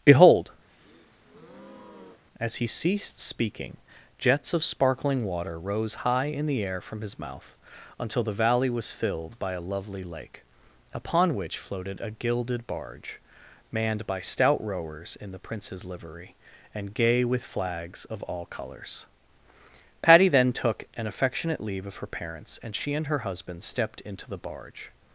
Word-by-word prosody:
Behold! - - +10 1.9
As 115 0 +2
he 120 - 0
ceased 190 - +3
speaking, 110 -4 -2 0.4
jets 135 +6 +3
of 165 -2 +2
sparkling 130 -1 +2
water 85 -3 -4
rose 105 +5 -1
high 125 +2 +1
in 150 0 -3
the 135 -8 -1
air 95 -1 -4
from 110 +3 -10
his 105 -2 -4
mouth, - - -12 0.4
until 120 +1 -1
the 105 -2 -3
valley 125 +4 +3
was 120 -3 -1
filled 80 +9 -5
by 95 - -3
a 90 - -6
lovely 100 +1 -6
lake, 85 -3 -13 0.5
upon 175 -1 +2
which - - -4
floated 95 0 -8
a 110 - -6
gilded 120 +1 -3
barge, - - -9 0.5
manned 110 0 -2
by 95 -1 -3
stout - - +4
rowers 85 -6 -6
in 100 -2 -11
the 95 - -12
prince's 100 -4 -6
livery, 85 -1 -12 0.4
and 100 -1 -7
gay 120 +1 +4
with 125 0 0
flags 90 -1 -5
of 110 - -7
all 85 -1 -7
colors. - - -7 1.0
Patty 170 +3 +10
then 125 -6 +5
took 120 -2 -1
an 115 -2 -4
affectionate 130 +5 -1
leave 100 -2 -5
of 100 - -8
her - - -8
parents, - - -4
and 110 -2 -7
she 145 - -1
and 150 0 -2
her 150 -2 0
husband 95 -4 -7
stepped - - +1
into - - -10
the - - -7
barge. - - -12
110 Hz, 155 wpm, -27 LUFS, 95-125 Hz, 1.9 s, Behold